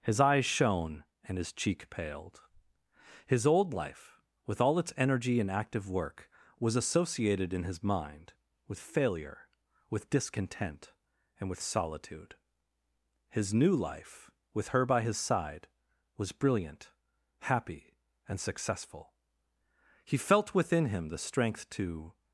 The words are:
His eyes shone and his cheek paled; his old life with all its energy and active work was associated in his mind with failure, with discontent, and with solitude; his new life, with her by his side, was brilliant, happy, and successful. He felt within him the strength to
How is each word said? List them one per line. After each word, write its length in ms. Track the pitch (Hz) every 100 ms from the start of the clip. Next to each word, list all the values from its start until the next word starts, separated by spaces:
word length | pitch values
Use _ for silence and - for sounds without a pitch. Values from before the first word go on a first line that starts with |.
His 180 | - 107
eyes 260 | 139 143
shone 580 | - - 127 90 80 76 - _
and 140 | - 92
his 160 | 85
cheek 360 | - 104 90 -
paled; 540 | - 80 73 92 - _ - _ _ _ _ - - -
his 180 | 127
old 280 | 131 170 190
life 460 | 95 73 - - _ _ _ -
with 120 | 104
all 200 | 127 170
its 140 | 170 -
energy 420 | 131 131 123 120
and 120 | 98
active 400 | 98 107 113 95
work 400 | 92 78 - - _ - _
was 160 | 117
associated 800 | 120 - 170 175 - 107 98 90
in 120 | 92
his 180 | 90 87
mind 500 | 101 95 73 76 82 _ _ _ -
with 120 | -
failure, 720 | - 160 131 85 73 - - _ _ _ _
with 180 | 107 -
discontent, 840 | 139 - - 95 - 92 73 - _ _ _ _ _
and 120 | 95
with 100 | 90
solitude; 720 | - 110 82 78 - 80 85 - _ _ _ _ _ _ _ _ _
his 240 | 113 98
new 220 | 107 170
life, 560 | 160 82 73 - - - _ _
with 140 | 107 -
her 180 | 127 127
by 160 | 123
his 160 | 113 107
side, 500 | - 104 76 76 - _ _ _ _ -
was 240 | 98 -
brilliant, 520 | 139 117 78 73 - _ _ _ _ _
happy, 580 | - 123 - 80 _ _ _ _ -
and 140 | 98
successful. 720 | - - - 98 - 78 - _ _ _ _ _ _ _ _ _ -
He 100 | 139
felt 380 | - 208 208
within 320 | 190 165 170 143
him 240 | 98 78
the 80 | 85
strength 500 | - - 117 107 -
to 420 | - 92 82 78 _ _